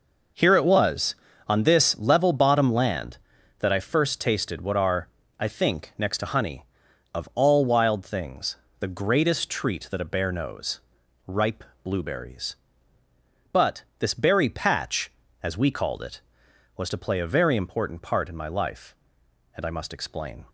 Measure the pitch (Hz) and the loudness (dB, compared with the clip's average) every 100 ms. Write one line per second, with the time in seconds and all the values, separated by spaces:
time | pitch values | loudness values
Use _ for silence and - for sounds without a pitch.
0 | _ _ _ - 175 185 147 180 98 73 | _ _ _ 2 6 6 6 6 4 2
1 | - - _ _ - 107 113 165 - - | -6 -6 _ _ 0 2 6 4 4 0
2 | 107 160 180 135 139 143 135 117 127 76 | 2 4 4 4 4 4 4 2 0 -2
3 | 57 - _ _ _ _ 101 98 - 165 | -6 -16 _ _ _ _ 0 0 0 0
4 | 143 - 127 107 - 82 87 101 95 90 | 0 -2 -2 -2 -2 -6 -2 2 2 0
5 | - _ _ - 110 - 175 82 - - | -4 _ _ -6 -6 0 0 0 -10 -6
6 | 104 - 92 135 92 67 - _ _ _ | -4 -4 -2 -2 -2 -8 -18 _ _ _
7 | _ 85 80 - 139 147 131 117 113 107 | _ -8 -6 2 4 4 4 4 4 0
8 | - 98 76 65 - - _ _ 95 90 | -4 -6 -6 -8 -10 -12 _ _ -6 -4
9 | 101 131 156 160 - - 135 87 - 90 | 0 2 2 -2 -4 -4 -4 -4 -6 -6
10 | 85 95 95 87 69 50 - - _ _ | -4 -2 -2 -2 -6 -8 -10 -10 _ _
11 | _ _ - 95 110 113 - _ 92 95 | _ _ -6 0 0 -2 -20 _ -4 -4
12 | 76 65 62 64 - - _ _ _ _ | -4 -8 -10 -12 -12 -12 _ _ _ _
13 | _ _ _ _ _ 185 123 - _ _ | _ _ _ _ _ 2 2 -2 _ _
14 | 110 - 147 196 131 - - 113 64 - | -4 0 2 4 2 0 0 0 -2 -6
15 | - _ _ _ 85 82 139 - 82 57 | -8 _ _ _ -8 0 -2 0 -4 -4
16 | 62 - _ _ _ _ _ - 92 90 | -10 -14 _ _ _ _ _ -10 -6 -6
17 | - 92 85 131 170 117 87 - 98 87 | -2 -2 0 2 2 0 -2 -4 -6 -8
18 | - 107 76 82 78 92 76 - - _ | -4 -2 -2 -8 -6 -4 -4 -6 -20 _
19 | _ _ _ _ _ - 82 82 - 73 | _ _ _ _ _ -10 -6 -6 -10 -12
20 | - 82 73 55 - | -10 -8 -10 -12 -18